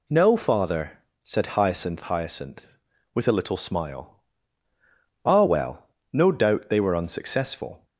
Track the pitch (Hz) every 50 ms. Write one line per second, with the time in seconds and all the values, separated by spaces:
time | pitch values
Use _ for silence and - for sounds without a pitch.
0 | _ _ 151 160 180 214 233 220 - - 120 104 95 82 85 80 76 76 - _
1 | _ _ _ _ _ - - 107 95 - - 104 101 95 92 - - 90 85 80
2 | - - 90 85 82 82 - - - 67 69 - - - _ _ _ _ _ _
3 | _ _ _ 123 117 123 113 95 - - 95 - - - 92 87 80 73 67 65
4 | 65 - _ _ _ _ _ _ _ _ _ _ _ _ _ _ _ _ _ _
5 | _ _ _ _ _ - 185 202 208 185 85 76 65 64 64 - _ _ _ _
6 | _ _ - 131 170 190 165 113 110 107 107 - - - 110 107 101 95 87 85
7 | 85 85 - - - - - 131 135 - - - - - - - _ _ _